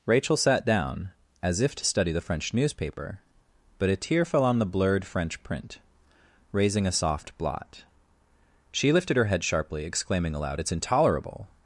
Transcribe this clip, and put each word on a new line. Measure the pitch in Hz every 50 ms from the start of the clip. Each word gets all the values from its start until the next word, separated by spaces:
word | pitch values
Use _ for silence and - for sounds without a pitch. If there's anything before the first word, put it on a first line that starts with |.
| _
Rachel | - 113 135 - - 160
sat | - - 139 131 - -
down, | 117 110 101 73 65 64 - 87 95 _ _ _ _ _ _ -
as | 90 87 92
if | 123 143 -
to | - -
study | - - 107 92 85
the | 78 85
French | - - 87 78 - - -
newspaper, | 113 143 151 - - 80 73 - - 73 95 101 - _ _ _ _ _ _ _ _ _ _ _
but | _ 98 95
a | 95
tear | - - - 160 170 170
fell | - - 147 131
on | 123 123
the | 117 110
blurred | 92 90 95 95 95 98 98 95
French | - - 92 82 82 - - _
print, | - 82 67 - - - - _ _ _ _ _ _ _ _ _ _ _ _ _ _
raising | - 101 101 104 101 107 98
a | 92
soft | 87 - 92 80 76 73 - - -
blot. | - 82 73 - - - _ - - - _ _ _ _ _ _ _ _ _ _ _ _ _ _ _ _ _
She | - - - 139
lifted | 151 180 180 - 147
her | 127 113
head | 104 98 85 -
sharply, | - - 80 78 _ 80 76 76
exclaiming | 85 - - - - 101 90 85 82 76
aloud, | 73 76 71 71 73
"It's | 80 -
intolerable!" | 87 85 - - 123 139 156 127 82 71 - 85 - - 98 - _ _ _